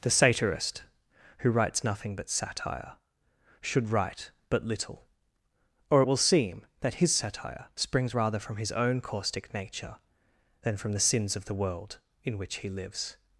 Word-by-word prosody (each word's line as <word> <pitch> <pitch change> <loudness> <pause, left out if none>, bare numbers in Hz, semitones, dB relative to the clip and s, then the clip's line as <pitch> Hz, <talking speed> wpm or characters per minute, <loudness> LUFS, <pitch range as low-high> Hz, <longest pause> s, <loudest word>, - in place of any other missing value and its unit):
The - - 0
satirist - - +5 0.6
who 125 - +3
writes 115 -2 +2
nothing 105 0 -3
but 105 - -9
satire - - -3 0.7
should 120 -6 0
write 105 -4 -1 0.2
but - - +1
little, - - -5 0.8
or 140 - +8
it 135 - +8
will 135 +1 +2
seem 125 - +4
that - - -1
his - - +4
satire - - -1
springs 125 -2 0
rather 110 -3 +1
from 105 +2 -9
his 110 -1 -3
own 120 +2 +1
caustic 100 -3 -5
nature 95 -2 -8 0.7
than 115 -3 -1
from 105 +1 -5
the 100 - -2
sins 105 -1 +4
of 100 -1 -9
the 105 - -5
world 100 0 -5 0.3
in 125 -6 -4
which 95 -2 -6
he 100 - -7
lives. 95 +1 -6
105 Hz, 160 wpm, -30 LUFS, 100-120 Hz, 0.8 s, or